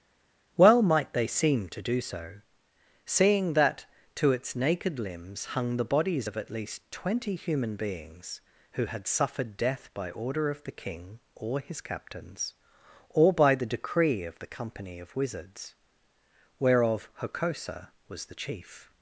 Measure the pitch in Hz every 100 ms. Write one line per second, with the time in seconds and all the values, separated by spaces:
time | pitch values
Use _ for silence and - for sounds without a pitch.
0 | _ _ _ _ _ - 190 240 196 156
1 | 135 123 113 - 156 131 92 - 101 123
2 | - 90 82 98 _ _ _ _ _ _
3 | - - 196 208 185 151 143 - - _
4 | _ - 143 127 - 123 131 175 190 135
5 | 101 85 87 101 - 135 123 120 120 143
6 | 180 156 110 110 - 110 104 - _ -
7 | 180 233 220 185 - 147 113 104 107 87
8 | 78 82 - - _ _ _ - 110 107
9 | - - 139 - 120 101 120 131 - -
10 | 90 90 120 147 151 147 - - - 85
11 | 90 113 _ - 110 135 - 160 - 90
12 | - 90 85 95 - _ _ _ - -
13 | _ - 170 170 143 135 117 - - 170
14 | 160 107 85 - 87 - 120 - 95 87
15 | 87 131 135 87 87 98 - _ _ _
16 | _ _ _ _ _ _ 131 123 117 110
17 | - - 117 - 170 147 - 80 87 _
18 | _ 92 - - - 98 - - - _